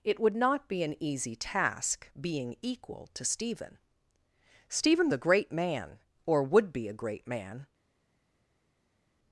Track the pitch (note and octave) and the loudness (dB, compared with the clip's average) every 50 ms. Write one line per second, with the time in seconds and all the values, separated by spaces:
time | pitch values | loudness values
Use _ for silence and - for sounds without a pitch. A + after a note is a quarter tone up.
0 | _ A3 G#3 - A3 A3 G3+ A3+ B3 C4 C#4 C#4+ - _ G3 F3+ E3 D3+ D3+ - | _ -2 0 2 2 0 2 2 2 2 2 0 -2 _ -4 -2 -2 -4 -4 -4
1 | - D3 C#3+ B2+ - A#2+ A2+ _ - - - G3 E3+ A#2+ G2+ - - - - - | -4 -4 -4 -4 -4 -6 -8 _ -10 -4 0 0 0 0 0 -2 -4 -4 -4 -6
2 | - - _ - C#3 F3 D#3+ C#3+ B2 A#2+ - _ - B3+ B3 - - - - - | -8 -20 _ -8 -6 -4 -4 -4 -4 -6 -8 _ -8 -8 -8 -8 -12 -14 -14 -14
3 | - - _ - B3 - - - A3+ A#3 A3 - - - G#3+ _ _ _ _ _ | -14 -16 _ -8 -4 -4 -4 -4 -4 -6 -6 -8 -10 -16 -16 _ _ _ _ _
4 | _ _ _ _ _ _ _ _ _ _ _ - _ _ - - - D4+ E4 E4 | _ _ _ _ _ _ _ _ _ _ _ -20 _ _ -4 0 4 4 6 6
5 | F4+ D4 D3 B2+ - E3 F3+ G3+ - _ - E3 F3 F3+ D#3 A#2+ F2+ C#2 C2+ - | 6 4 2 2 6 6 6 6 4 _ -2 -2 -2 0 -2 -4 -6 -10 -14 -20
6 | _ _ _ _ _ E3 D#3+ D3 C#3 C3 D#3+ A3 A3 F3+ C#3 C3 A2+ G2+ G#2+ G#2+ | _ _ _ _ _ 2 2 2 4 6 6 4 4 4 -6 -6 -6 -6 -8 -6
7 | A#2 A2 G#2 - _ A#2 B2 A2+ F#2+ F#2+ G#2+ C3 C#3 _ _ _ _ _ _ _ | -6 -6 -6 -8 _ -8 -8 -6 -6 -10 -14 -14 -16 _ _ _ _ _ _ _
8 | _ _ _ _ _ _ _ _ _ _ _ _ _ _ _ _ _ _ _ _ | _ _ _ _ _ _ _ _ _ _ _ _ _ _ _ _ _ _ _ _
9 | _ _ _ _ _ _ | _ _ _ _ _ _